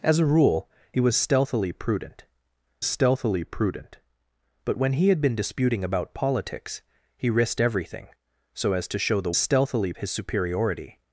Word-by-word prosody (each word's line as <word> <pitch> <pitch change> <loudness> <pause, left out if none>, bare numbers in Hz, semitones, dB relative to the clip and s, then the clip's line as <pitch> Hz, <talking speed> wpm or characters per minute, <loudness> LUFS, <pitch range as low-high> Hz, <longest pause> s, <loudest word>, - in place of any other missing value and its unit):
As 155 +1 +4
a 165 - +4
rule 145 - +4 0.2
he - - -1
was 125 -2 +4
stealthily 130 - +2
prudent - - -5 0.6
stealthily 125 - +2
prudent, - - -5 0.7
but - - -1
when 135 +1 +1
he 175 +9 +3
had 185 -6 +4
been 140 -5 +2
disputing 110 0 -1
about 90 -1 -3
politics 135 -6 -3 0.3
he 125 - -2
risked 115 0 +2
everything, 110 -7 -1 0.5
so 100 - 0
as 90 -1 -2
to 100 - -3
show 100 0 +1
the 90 -2 -3
stealthily 130 -9 +2
his - - -5
superiority. 90 +1 -3
120 Hz, 150 wpm, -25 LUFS, 95-135 Hz, 0.7 s, As